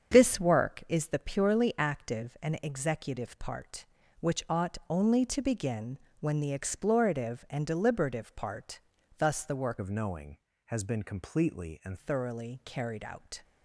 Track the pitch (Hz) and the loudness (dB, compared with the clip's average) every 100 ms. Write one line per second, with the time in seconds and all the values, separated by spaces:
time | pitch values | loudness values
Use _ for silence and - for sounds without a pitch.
0 | _ 247 247 - 175 151 - - - 165 | _ 10 10 4 6 6 4 -4 -2 -2
1 | - 143 - - 196 220 240 - 151 143 | 0 -4 -2 2 4 4 2 2 -2 -2
2 | - 113 117 - 156 156 151 135 151 156 | -6 -6 -6 -6 -6 -4 -6 -2 -2 -2
3 | - 123 117 - - 123 - - - _ | -6 -6 -8 -8 -8 -8 -10 -18 -18 _
4 | _ - 165 165 - 170 175 - - 170 | _ -4 -2 -2 -2 -2 -2 -6 -4 2
5 | 214 240 247 - 269 233 139 110 113 135 | 4 4 2 0 -2 -2 -2 -4 -8 -10
6 | - _ 151 151 143 139 - - 196 226 | -14 _ -2 0 0 -4 -6 -4 2 4
7 | 226 139 117 120 - 143 151 165 226 226 | 4 2 -4 -8 -6 -4 -2 2 2 2
8 | 147 120 104 - 107 98 - - _ _ | 0 -2 -8 -8 -8 -8 -12 -18 _ _
9 | _ - 156 147 - 139 127 113 98 104 | _ -2 0 0 -4 -4 -2 -4 -4 -2
10 | 107 82 73 71 _ _ - 117 98 113 | -4 -6 -12 -18 _ _ -6 -6 -2 -4
11 | 98 101 - 160 165 - 85 78 95 95 | -4 -8 -4 0 0 -2 -10 -10 -12 -10
12 | - 139 123 117 117 127 - - 117 107 | -4 -4 -2 -6 -10 -12 -10 -6 -6 -6
13 | - - - - - _ | -10 -14 -16 -18 -18 _